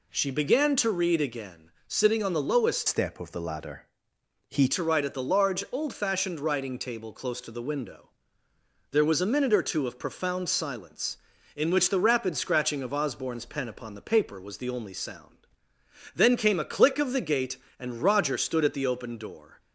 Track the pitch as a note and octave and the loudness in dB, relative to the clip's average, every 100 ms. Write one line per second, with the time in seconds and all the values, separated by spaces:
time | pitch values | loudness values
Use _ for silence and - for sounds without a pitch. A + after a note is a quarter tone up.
0 | _ - C#3 C3 C#3+ B3 D4 C#4+ A3+ F3 | _ -4 -2 -2 2 4 4 2 2 2
1 | F3 E3 C#3 A#2 G2+ E2 D#2+ _ _ - | 2 2 0 -4 -10 -14 -20 _ _ 2
2 | G#3 A3 G3+ E3 C#3 A#3+ G#3 - - - | 2 4 0 0 2 4 2 0 -2 0
3 | F2 - E2+ F2 E2 D#2 D2+ C#2+ _ _ | -2 -4 -8 -6 -4 -4 -8 -12 _ _
4 | _ _ _ _ _ - C3 - D#3+ D#3 | _ _ _ _ _ 2 2 2 0 0
5 | C#3+ C3+ B2+ G3 G3 F3+ G3 C4+ D#4 - | 0 -4 0 2 2 0 -4 -4 -4 -4
6 | G3 F#3+ F#3+ D#3+ D3+ C#3+ C3 B2+ - A2+ | -4 -2 -4 -2 -2 -2 -4 -6 -6 -8
7 | A2 G#2 B2+ A#2+ - A#2 B2 D3 G#2 D#2 | -10 -6 -6 -6 -8 -6 -4 -4 -6 -12
8 | _ _ _ _ _ _ _ _ _ D3 | _ _ _ _ _ _ _ _ _ 2
9 | D3+ D3+ F#3+ C#4+ C4+ G3+ C#3+ D#3+ B2+ - | 4 2 2 2 4 4 2 0 -2 -4
10 | C#3 - F#3 F#3 F3+ - D3+ B2 E2 - | -8 -4 -2 -2 -2 -2 -4 -6 -12 -10
11 | - - _ _ _ - D#3+ F#3 - F#3+ | -8 -8 _ _ _ -2 2 2 2 4
12 | G#3 A#3+ F#3+ C#3+ - D#3+ D3 D3 C3 C#3+ | 4 4 0 -4 0 2 2 -2 -4 -2
13 | D3+ - C3 A#2+ - D3 B2 - A2+ G2+ | -2 -4 -6 -6 -6 -6 -6 -8 -10 -10
14 | - A3+ - G2 G2 G2 B2 B2 G#2 F2+ | 2 2 2 -8 -10 -6 -4 -4 -6 -8
15 | - F2 D#2 _ _ _ _ _ _ - | -10 -12 -18 _ _ _ _ _ _ -20
16 | - - A3+ B3 G#3+ F#3 - - C4+ C#4 | -14 2 4 4 2 2 -4 6 6 6
17 | C#4 B3+ D#3+ C#3 C3 - _ _ B2+ A#2 | 0 -2 0 -2 -2 -8 _ _ -8 0
18 | D#3 G#3+ E3 B2 - D#3+ D3 C#3+ C3 B2+ | 4 4 2 -2 0 2 2 2 -2 -2
19 | B2 A2+ G#2+ E2 D2+ - _ | -4 -8 -8 -10 -18 -20 _